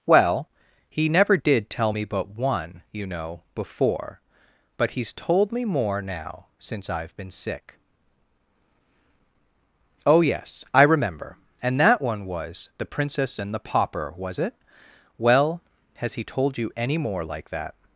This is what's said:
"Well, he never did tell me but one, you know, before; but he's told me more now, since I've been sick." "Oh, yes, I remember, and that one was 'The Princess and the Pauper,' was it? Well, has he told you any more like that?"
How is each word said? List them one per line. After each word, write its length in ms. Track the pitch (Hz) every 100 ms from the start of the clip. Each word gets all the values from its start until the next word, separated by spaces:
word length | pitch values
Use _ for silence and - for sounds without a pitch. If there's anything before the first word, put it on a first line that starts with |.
| -
"Well, 420 | 156 90 104 - _ _ _ _
he 200 | - 156
never 280 | 165 202
did 340 | 190 - 127 104
tell 220 | - 113
me 160 | 107
but 240 | 104 101 95
one, 540 | 104 131 104 82 90 _
you 140 | 107 98
know, 340 | 87 80 85 _
before; 680 | - 101 - 127 92 - - _ _ _ _ _ -
but 140 | 117
he's 240 | 131 117
told 380 | - - 175 202
me 120 | 240
more 380 | 233 160 107 98
now, 460 | 95 87 82 - _ _
since 320 | - 107 92
I've 260 | 85 82 -
been 140 | 92
sick." 480 | - 107 76 - _ _ _ _ _ _ _ _ _ _ _ _ _ _ _ _ _ _ _ _ _ _ _
"Oh, 160 | - 165
yes, 440 | 160 80 - - -
I 80 | 131
remember, 560 | 147 156 107 80 - - _ _
and 180 | 123 131
that 220 | 175 240
one 240 | 131 107 95
was 420 | 87 80 87 - -
'The 100 | -
Princess 520 | - 143 - 131 -
and 160 | 101
the 40 | 107
Pauper,' 540 | - 117 101 90 76 87
was 220 | 92 101
it? 160 | 196 _ _ _ - - _ -
Well, 460 | 117 127 147 170 _ _ _
has 200 | - 120
he 100 | -
told 340 | 110 - 139 131
you 120 | 113 -
any 220 | 123 160
more 260 | 127 92
like 240 | 80 78 -
that?" 280 | 80 76 _ _